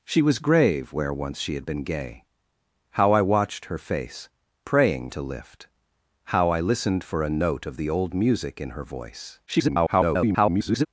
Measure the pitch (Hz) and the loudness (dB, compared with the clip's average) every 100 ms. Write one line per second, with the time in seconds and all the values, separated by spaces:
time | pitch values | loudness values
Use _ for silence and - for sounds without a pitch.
0 | - 165 147 127 143 165 123 73 64 71 | 0 2 4 2 2 4 4 2 -4 -4
1 | 71 69 71 67 - 69 67 76 67 78 | -4 -4 -6 -6 -6 -6 -6 -6 -4 -6
2 | 64 58 _ _ _ _ _ _ _ - | -8 -14 _ _ _ _ _ _ _ 2
3 | 101 107 95 104 104 - - 80 - 76 | 4 4 4 0 0 -8 -10 -10 -4 -4
4 | 60 - - _ _ _ - 139 127 67 | -4 -14 -18 _ _ _ 0 2 4 0
5 | 64 82 69 64 - - - _ _ _ | -6 -8 -8 -8 -12 -20 -20 _ _ _
6 | _ _ - 98 87 85 87 120 110 95 | _ _ -2 2 2 2 0 0 0 -2
7 | - 82 76 78 85 71 78 67 76 85 | -2 -4 -2 0 0 -2 -8 -6 -4 -2
8 | 92 90 117 110 71 - 69 73 65 67 | -2 0 2 0 -2 -8 -10 -10 -10 -10
9 | 57 - - - - 170 - 78 85 95 | -12 -16 -18 -20 -2 0 2 2 4 4
10 | 85 78 107 95 104 92 - 113 - | 4 2 2 2 2 2 0 -2 0